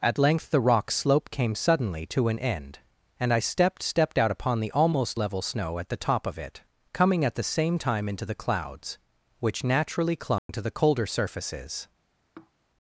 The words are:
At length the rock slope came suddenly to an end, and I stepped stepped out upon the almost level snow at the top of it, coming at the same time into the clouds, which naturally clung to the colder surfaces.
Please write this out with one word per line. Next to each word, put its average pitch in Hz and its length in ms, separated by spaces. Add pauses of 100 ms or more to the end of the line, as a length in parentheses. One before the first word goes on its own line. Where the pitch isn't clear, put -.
At 117 160
length 147 320
the 143 120
rock 113 280
slope - 400
came 117 240
suddenly 101 540
to 123 200
an 113 120
end, 78 400 (400)
and 123 140
I 117 60
stepped - 440
stepped - 340
out 113 140
upon 117 280
the 110 120
almost 147 480
level 101 240
snow 87 380
at 90 100
the 117 80
top - 280
of 90 140
it, - 240 (300)
coming 180 320
at 120 100
the 113 80
same 165 360
time 107 280
into 101 180
the 104 100
clouds, 78 600 (440)
which 113 240
naturally 156 500
clung - 380
to 110 80
the 104 100
colder 131 360
surfaces. - 840 (920)